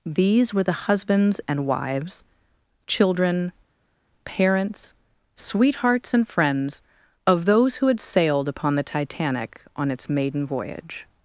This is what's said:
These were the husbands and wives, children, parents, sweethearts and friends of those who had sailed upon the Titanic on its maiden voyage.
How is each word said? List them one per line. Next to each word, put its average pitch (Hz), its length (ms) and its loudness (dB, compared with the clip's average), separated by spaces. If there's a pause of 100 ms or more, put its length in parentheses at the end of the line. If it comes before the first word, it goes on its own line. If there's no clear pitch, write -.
These 196 460 2
were 196 120 0
the - 260 -2
husbands 202 580 2
and 143 200 -2
wives, 135 560 -4 (640)
children, 180 680 0 (720)
parents, 190 680 -2 (420)
sweethearts 247 800 0
and 233 140 2
friends 139 560 0 (420)
of 175 200 4
those 233 320 4
who 269 100 2
had 247 120 2
sailed 147 480 2
upon 143 280 -2
the 143 80 0
Titanic 139 800 -4 (120)
on 143 140 -2
its 127 180 -6
maiden 143 380 -2
voyage. 131 600 -10 (160)